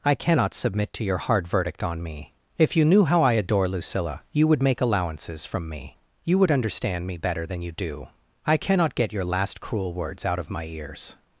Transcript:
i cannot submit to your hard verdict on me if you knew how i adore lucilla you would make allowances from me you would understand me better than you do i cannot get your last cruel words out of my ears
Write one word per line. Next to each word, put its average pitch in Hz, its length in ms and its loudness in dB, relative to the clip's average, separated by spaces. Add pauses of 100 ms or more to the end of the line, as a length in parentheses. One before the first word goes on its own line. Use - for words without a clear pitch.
i 143 120 4
cannot 139 380 2
submit 104 400 -2
to - 100 -6
your 95 140 0
hard 98 300 0
verdict 87 360 0
on 85 180 -4
me 76 320 -10 (240)
if 160 180 2
you 160 100 4
knew 185 200 6
how 160 160 2
i 127 120 4
adore 98 340 2
lucilla 87 540 -4 (100)
you 151 160 4
would 151 140 4
make 135 200 2
allowances 87 640 -2
from 85 240 -4
me 71 280 -10 (260)
you 175 140 2
would 185 140 4
understand 104 560 0
me 90 100 -6
better 82 300 -2
than 87 140 -4
you 87 100 -4
do 76 360 -6 (380)
i 156 120 4
cannot 180 380 0
get 107 160 -2
your 101 140 -2
last 92 340 -2
cruel 95 340 -4
words 87 300 -6
out 90 160 0
of 82 100 -8
my 82 160 -6
ears 78 500 -8 (240)